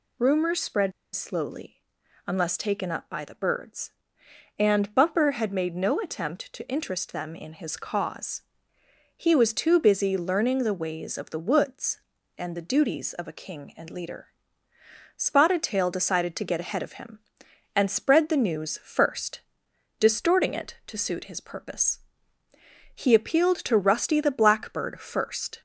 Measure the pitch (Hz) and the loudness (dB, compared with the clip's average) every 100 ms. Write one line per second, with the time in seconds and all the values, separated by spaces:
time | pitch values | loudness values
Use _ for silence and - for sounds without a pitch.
0 | _ _ 247 302 330 349 - 208 196 - | _ _ 2 4 2 -2 -2 -2 -2 -4
1 | _ - - 175 147 - - _ _ _ | _ -14 -6 -4 -4 -8 -16 _ _ _
2 | _ _ - 190 175 - 214 202 175 165 | _ _ -6 -2 -2 -2 -4 -2 -4 -6
3 | _ 160 151 - 185 - - - - _ | _ -12 -10 -4 -2 -2 -6 -14 -14 _
4 | _ _ _ - _ - 208 208 202 - | _ _ _ -20 _ 0 2 2 2 2
5 | 330 339 294 233 214 190 180 170 190 320 | 4 4 2 2 -2 -2 -2 -2 0 0
6 | 440 - 160 180 - - - 285 - 185 | -4 -6 -6 -6 -14 -14 -6 -6 -4 -8
7 | - 165 156 165 156 160 160 - - 208 | -6 -8 -8 -10 -14 -12 -10 -10 -4 -2
8 | 170 - - - _ _ _ _ _ _ | -2 -6 -10 -12 _ _ _ _ _ _
9 | _ _ 330 311 226 - 311 339 220 190 | _ _ 4 6 4 2 4 6 6 4
10 | 196 190 175 190 240 262 233 185 160 160 | 0 -2 0 0 0 0 0 -2 -4 -6
11 | 165 - 147 160 170 294 - _ - - | -8 -8 -6 -6 2 2 2 _ -8 -8
12 | _ _ _ - 175 170 165 269 254 160 | _ _ _ -10 -8 -8 0 2 2 -2
13 | - - 170 - - 156 143 - 165 180 | -8 -8 -10 -12 -12 -12 -12 -14 -10 -8
14 | 170 - - _ _ _ _ _ - - | -8 -10 -14 _ _ _ _ _ -20 -20
15 | - - - 277 330 359 - 196 180 185 | -20 -8 0 4 4 2 -2 0 0 -2
16 | - 180 175 - 175 165 170 185 151 - | 0 0 0 -4 -4 -4 -4 -6 -6 -10
17 | - - _ _ - _ _ 196 196 - | -16 -18 _ _ -20 _ _ 0 0 0
18 | - 294 311 302 214 156 156 - - - | 6 6 6 2 2 0 -4 -8 -4 0
19 | - - - - _ _ _ _ _ _ | 0 0 -12 -12 _ _ _ _ _ _
20 | 220 220 330 370 - - - - - 208 | 2 4 2 2 2 -4 -10 -16 -12 -8
21 | - 170 - 180 - - - - - - | -6 -6 -8 -14 -12 -14 -12 -4 -4 -4
22 | - _ _ _ _ _ - - - - | -14 _ _ _ _ _ -20 -20 -20 -2
23 | 262 226 220 320 359 349 - 220 190 226 | 6 6 6 2 4 2 2 2 4 2
24 | - 302 294 269 214 220 - 165 143 - | 2 0 0 4 4 4 -2 -8 -8 -10
25 | - - - - - - | -6 -4 -4 -8 -10 -12